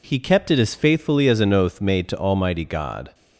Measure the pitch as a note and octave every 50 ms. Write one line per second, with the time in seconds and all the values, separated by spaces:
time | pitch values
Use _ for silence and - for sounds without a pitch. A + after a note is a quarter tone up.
0 | - - D3 B2+ - - F#3 G3 - - E3 C3 A2+ - - - - D3+ D#3 D#3
1 | - - D3 C#3+ C#3 C3 A#2 A2 G#2+ G2 G2+ G2 F#2 F2+ - - G2+ G2 F#2+ F#2
2 | F2+ - - - F2+ G2 G2 G2 F#2+ F2+ F2 E2 E2 D#2 - D#2 D2 B1+ G#1 G1+
3 | C2+ - _ _ _ _ _